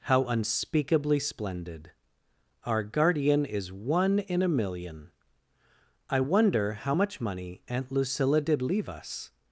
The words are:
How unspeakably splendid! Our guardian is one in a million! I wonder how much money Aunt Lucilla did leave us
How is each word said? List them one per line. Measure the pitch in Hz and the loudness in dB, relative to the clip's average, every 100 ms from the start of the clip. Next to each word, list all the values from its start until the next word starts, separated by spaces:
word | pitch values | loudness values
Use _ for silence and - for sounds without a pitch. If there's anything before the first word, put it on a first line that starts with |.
How | - - | 4 2
unspeakably | 120 113 107 - - 156 139 156 143 147 | 4 0 0 -4 -2 -2 2 0 2 0
splendid! | 139 - 101 90 87 80 78 _ _ _ _ _ _ _ | 0 -6 -6 -4 -8 -10 -14 _ _ _ _ _ _ _
Our | 120 110 | -2 -2
guardian | 104 151 160 160 139 147 | 0 2 2 4 4 2
is | 143 104 92 | 2 -2 -4
one | 95 113 165 190 202 | -8 -2 0 2 0
in | 196 175 | 0 0
a | 180 | 2
million! | 143 98 90 87 78 76 _ _ _ _ _ _ _ _ _ _ | 2 0 -4 -8 -10 -16 _ _ _ _ _ _ _ _ _ _
I | 135 | 0
wonder | 131 196 220 123 104 | 2 4 4 4 0
how | 104 139 | -2 -2
much | 160 196 - | 0 0 -2
money | 113 92 90 90 - | -4 -4 -8 -12 -6
Aunt | 123 127 | -6 -2
Lucilla | 135 131 - 131 151 | -2 -2 0 2 2
did | 147 143 | 2 0
leave | 127 208 127 | 0 -2 -4
us | 78 - - - _ _ | -10 -10 -12 -14 _ _